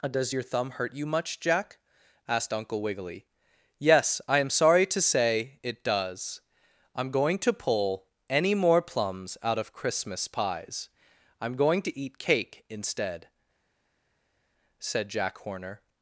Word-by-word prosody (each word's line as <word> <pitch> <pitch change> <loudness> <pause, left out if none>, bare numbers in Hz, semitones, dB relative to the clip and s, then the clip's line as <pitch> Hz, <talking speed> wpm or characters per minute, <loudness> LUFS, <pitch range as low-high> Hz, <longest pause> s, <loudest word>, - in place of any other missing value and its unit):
"Does 130 -1 -1
your 130 -1 -1
thumb 125 +1 -3
hurt 125 -1 -5
you 145 +2 -6
much, 160 +2 -2
Jack?" 170 +4 0 0.5
asked 115 -1 0
Uncle 110 -1 -4
Wiggily. 100 -4 -6 0.5
"Yes, - - +6
I 140 +1 +5
am 135 -1 0
sorry 165 +5 +7
to 195 +1 0
say 115 -1 +3
it 120 -1 -7
does. 95 -2 -2 0.5
I'm 130 +1 -4
going 145 +7 +2
to 240 -2 +3
pull 95 -3 -1 0.2
any 185 +10 +3
more 175 -3 +6
plums 95 - -5
out 115 -1 +1
of 110 - -5
Christmas - - -3
pies. - - -5 0.5
I'm 115 +3 -5
going 155 +8 +3
to - - -5
eat 135 -1 -8
cake - - 0
instead," 105 -2 -5 1.5
said 105 - -3
Jack 95 -1 -3
Horner. 95 0 -10
125 Hz, 140 wpm, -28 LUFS, 105-150 Hz, 1.5 s, sorry